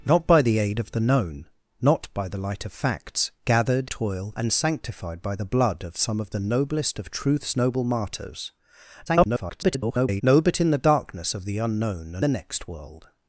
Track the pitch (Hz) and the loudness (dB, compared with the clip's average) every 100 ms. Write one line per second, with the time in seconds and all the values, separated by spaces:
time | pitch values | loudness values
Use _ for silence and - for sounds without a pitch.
0 | - 170 170 165 120 110 104 104 107 117 | 4 2 6 6 6 2 0 -2 -4 0
1 | 113 131 90 71 80 _ _ _ 131 156 | 2 2 0 -8 -16 _ _ _ 2 2
2 | - - 95 98 98 101 98 - 135 98 | -2 -6 -4 -4 -6 -6 -8 -4 -2 -2
3 | - - - _ - 117 113 131 131 - | -6 -6 -6 _ 2 2 4 0 -2 -4
4 | 107 92 101 117 117 - 156 160 - - | -4 -4 -6 -4 -2 0 0 -2 -6 -8
5 | 87 85 101 98 98 127 120 85 87 - | -8 -6 -6 -4 0 2 2 0 -8 -4
6 | - 107 104 107 101 123 139 156 143 - | -4 -2 -4 -4 0 0 0 -2 -4 -6
7 | 98 - 139 147 - 127 127 123 123 120 | -10 -4 0 0 0 0 0 0 -2 -2
8 | 101 - - - - _ _ - - - | -4 -8 -12 -12 -14 _ _ -20 -20 -18
9 | - 170 117 117 87 - - 131 110 123 | 0 4 4 2 -4 0 0 0 -2 2
10 | 131 101 127 143 170 - 170 143 151 147 | 2 2 6 6 4 2 2 4 4 4
11 | 95 87 82 104 95 101 113 107 110 90 | 0 -8 -6 -6 -4 -2 0 0 -2 -4
12 | 82 90 147 120 - - - 80 73 76 | -8 -2 -2 -2 -6 -10 -10 -12 -14 -18
13 | - _ | -20 _